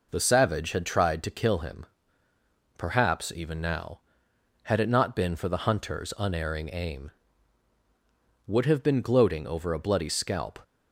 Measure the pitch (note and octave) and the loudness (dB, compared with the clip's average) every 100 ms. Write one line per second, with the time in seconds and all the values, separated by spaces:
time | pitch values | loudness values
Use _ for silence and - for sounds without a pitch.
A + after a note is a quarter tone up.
0 | _ - - B2 B2+ D#2 D#2 F#2+ F2 G2+ | _ -2 4 6 4 2 -2 -4 -2 2
1 | E2+ D#2+ G2+ - A2+ F#2 D2 E2 - _ | 2 2 -6 -2 0 0 -4 -12 -18 _
2 | _ _ _ _ _ _ _ - E2+ B2 | _ _ _ _ _ _ _ -8 -2 2
3 | A2 E2 - - E2 D#2+ E2 E2 E2 - | 2 0 -4 -8 -8 -4 -2 -4 -6 -16
4 | _ _ _ _ _ _ - A2 G#2+ A#2+ | _ _ _ _ _ _ 0 2 4 4
5 | B2+ A#2 F2+ E2+ F#2 F2+ - G#2 - - | 2 0 -2 -2 -4 -2 0 0 -2 -8
6 | - - G2+ E2+ D#2 D#2 D#2 F2 F2 C#2 | -8 -4 -2 -2 -4 -4 -6 -6 -6 -6
7 | C#2 _ _ _ _ _ _ _ _ _ | -14 _ _ _ _ _ _ _ _ _
8 | _ _ _ _ - G#2+ B2+ D3+ D3 C3+ | _ _ _ _ 0 2 4 2 2 0
9 | - B2+ G#2+ D#2 C#2+ E2 E2+ D#2+ G2 G2 | 4 6 6 2 -4 -4 -2 -2 0 0
10 | D2+ - - F#2 A1 - - _ _ | 0 -4 -4 -4 -6 -12 -20 _ _